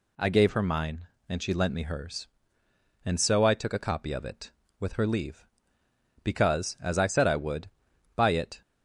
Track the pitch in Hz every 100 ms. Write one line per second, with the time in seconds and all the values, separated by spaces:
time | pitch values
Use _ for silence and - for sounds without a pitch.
0 | _ - 101 98 104 117 95 80 78 80
1 | 85 _ - 87 - 90 92 76 78 76
2 | 78 - - _ _ _ _ _ _ _
3 | 92 87 - 107 110 107 117 104 - 82
4 | 76 67 67 - - _ _ _ 95 -
5 | 107 113 71 - _ _ _ _ _ _
6 | _ _ - - 98 78 92 - - 87
7 | 95 - 117 76 76 73 - _ _ _
8 | _ - 117 82 - - _ _